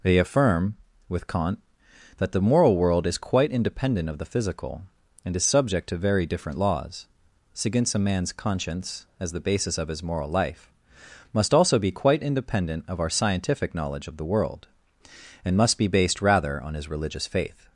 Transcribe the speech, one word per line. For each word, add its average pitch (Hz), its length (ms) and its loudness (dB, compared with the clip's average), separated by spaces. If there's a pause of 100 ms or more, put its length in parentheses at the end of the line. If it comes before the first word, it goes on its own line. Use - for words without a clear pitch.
They 92 140 6
affirm, 98 600 2 (300)
with 87 200 -6
Kant, 87 320 -2 (580)
that 95 140 -2
the 95 100 2
moral 127 340 6
world 87 300 4
is 87 120 0
quite 135 340 2
independent 107 580 -2
of 76 80 -8
the 82 80 -8
physical, 90 580 -6 (400)
and 90 120 -4
is 90 100 -2
subject 113 440 0
to 92 80 -4
very 98 280 2
different 78 320 -6
laws; 90 500 -4 (460)
since 117 400 -2
a 107 60 0
man's 95 320 0
conscience, 92 760 -6 (140)
as 90 120 -6
the 85 80 -6
basis 98 380 -2
of 80 120 -4
his 78 120 -8
moral 82 280 -4
life, 82 420 -4 (600)
must 107 200 2
also 160 240 6
be 98 140 2
quite 143 320 2
independent 95 640 -2
of 90 120 -6
our 82 100 0
scientific 95 680 -2
knowledge 73 320 -6
of 76 100 -14
the 78 80 -8
world, 92 420 -2 (760)
and 92 100 2
must 113 220 4
be 107 100 2
based 92 340 2
rather 78 400 2
on 76 120 -8
his 76 160 -8
religious 76 380 -6
faith. - 480 -6